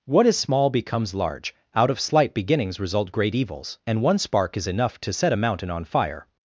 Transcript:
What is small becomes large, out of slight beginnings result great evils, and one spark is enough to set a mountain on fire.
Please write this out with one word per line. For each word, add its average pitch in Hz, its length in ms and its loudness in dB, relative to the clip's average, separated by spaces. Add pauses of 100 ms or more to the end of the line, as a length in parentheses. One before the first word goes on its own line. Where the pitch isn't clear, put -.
What 175 200 6
is 226 100 6
small 139 360 2
becomes 113 420 -2
large, 85 400 -4 (220)
out 123 160 4
of 123 80 -4
slight 151 340 2
beginnings 104 460 -2
result 101 320 -2
great 107 240 0
evils, 92 500 -6
and 110 160 0
one 170 160 2
spark 98 400 0
is 92 80 -4
enough 101 360 -2
to 104 120 -4
set 170 180 0
a 120 60 2
mountain 101 380 -2
on 85 120 -4
fire. 76 440 -4 (200)